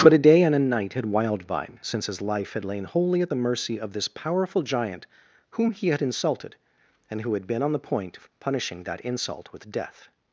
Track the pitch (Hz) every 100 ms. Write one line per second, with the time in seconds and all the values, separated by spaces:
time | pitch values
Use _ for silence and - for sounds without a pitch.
0 | 160 151 147 165 170 143 135 120 98 127
1 | 110 104 113 104 87 82 - 113 - 117
2 | 104 92 101 104 98 110 98 101 95 170
3 | 180 180 175 131 123 120 - 110 110 101
4 | - - 156 180 185 196 127 127 110 90
5 | - - _ _ _ - 233 196 180 147
6 | 135 - 165 127 - - _ _ _ _
7 | _ 110 113 101 95 117 143 151 - 120
8 | 92 - - _ - 135 - 90 90 90
9 | 123 123 - 82 - - 107 110 85 -
10 | - _ _